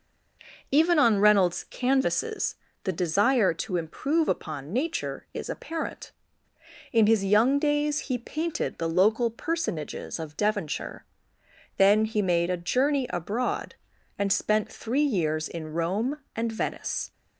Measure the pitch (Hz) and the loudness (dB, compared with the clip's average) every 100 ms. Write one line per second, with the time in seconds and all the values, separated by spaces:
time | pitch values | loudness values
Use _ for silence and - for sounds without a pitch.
0 | _ _ _ _ - - _ 285 339 330 | _ _ _ _ -20 -20 _ 2 4 4
1 | 240 202 208 208 180 - - - 254 269 | 4 4 4 6 2 0 -14 -4 2 2
2 | 175 - - - - - _ _ - 170 | 2 -2 -4 -6 -6 -8 _ _ -4 -2
3 | 175 196 226 269 190 170 - 180 160 - | 0 2 2 4 2 0 -2 -2 -4 -6
4 | 269 320 302 170 - 147 139 214 320 - | 0 2 2 -2 -4 -8 -2 -2 -2 -4
5 | 139 135 _ - - - - 320 269 - | -6 -8 _ -8 -6 -8 -6 -4 -4 -8
6 | - _ _ _ _ _ - - - 233 | -18 _ _ _ _ _ -20 -20 -2 2
7 | 214 220 190 202 254 277 294 294 294 285 | 4 4 4 4 4 2 2 2 0 -4
8 | - 247 - - 339 - 143 - 165 165 | -4 -4 -4 -2 -2 0 -4 -2 0 4
9 | 202 220 233 226 - 330 - 165 - - | 4 2 -4 -2 -4 -2 -2 -4 -6 -8
10 | 80 - 156 - 208 214 156 - - - | -8 -8 -8 0 0 0 -6 -6 -8 -10
11 | _ _ _ _ _ - _ - 190 214 | _ _ _ _ _ -20 _ 2 4 4
12 | 220 214 185 170 170 180 175 247 285 285 | 2 0 2 2 0 -2 -2 0 2 0
13 | 254 175 165 226 233 131 - - _ _ | -2 -6 -4 -2 -2 -2 -8 -16 _ _
14 | _ - 202 - - 214 208 - - 269 | _ -4 -2 -2 0 0 0 -12 -4 0
15 | 294 208 156 156 - 170 156 156 170 196 | 2 2 0 -2 -4 -6 -4 -2 0 0
16 | 247 294 _ - 233 220 147 - - - | -2 -4 _ -4 -4 -2 -4 -4 -10 -8
17 | - _ _ | -10 _ _